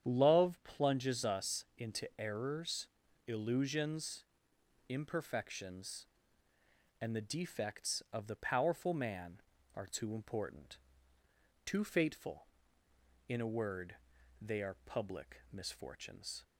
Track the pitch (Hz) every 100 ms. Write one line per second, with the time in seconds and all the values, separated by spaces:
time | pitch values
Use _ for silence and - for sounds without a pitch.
0 | 127 123 139 165 180 180 - - 143 135
1 | 131 123 113 95 - - - - 117 -
2 | - - 107 107 127 151 165 - - _
3 | _ _ - 113 110 127 139 151 151 156
4 | - - - _ _ _ _ _ - 131
5 | 151 170 - 117 - - 95 92 95 -
6 | - _ _ _ _ _ _ _ _ _
7 | 113 110 107 156 175 - 104 - - -
8 | - 113 107 107 - 127 156 170 180 165
9 | 117 92 87 87 _ _ _ - 95 -
10 | 110 110 - 113 95 73 69 - - -
11 | _ _ _ _ _ _ - 196 208 175
12 | 156 - - - - _ _ _ _ _
13 | - - - 120 113 113 107 92 87 90
14 | - - - - 107 107 98 92 - 123
15 | 101 92 - - - 98 - - 65 -
16 | - - - - -